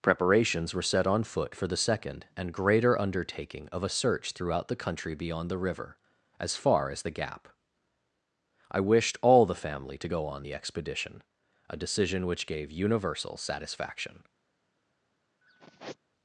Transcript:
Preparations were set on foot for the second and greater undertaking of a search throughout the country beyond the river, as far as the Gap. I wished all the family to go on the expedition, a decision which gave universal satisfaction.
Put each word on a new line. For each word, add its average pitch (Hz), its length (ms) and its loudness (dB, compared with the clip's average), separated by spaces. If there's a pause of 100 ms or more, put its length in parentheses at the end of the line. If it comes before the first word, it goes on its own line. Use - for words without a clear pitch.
Preparations 90 720 4
were 90 80 -2
set 92 240 2
on 98 180 4
foot - 300 -4
for - 140 -4
the 87 100 -2
second 80 480 -2 (100)
and 90 180 -6
greater 110 460 6
undertaking 82 720 -4
of 92 120 -4
a 98 60 -2
search - 420 -2
throughout 85 360 -2
the - 80 -2
country 82 380 -6
beyond 82 380 -4
the 92 80 -2
river, - 400 -4 (400)
as - 160 -4
far 76 340 4
as 71 140 -8
the 85 80 -2
Gap. - 360 -8 (1200)
I - 80 0
wished 110 420 4
all 123 240 10
the 90 80 -2
family 69 460 -8
to 87 100 -6
go 82 180 -2
on 71 200 -8
the 71 120 -8
expedition, - 680 -8 (460)
a - 80 -8
decision 92 480 0
which 87 220 -4
gave 76 240 -6
universal 95 680 -2
satisfaction. - 880 -8 (2000)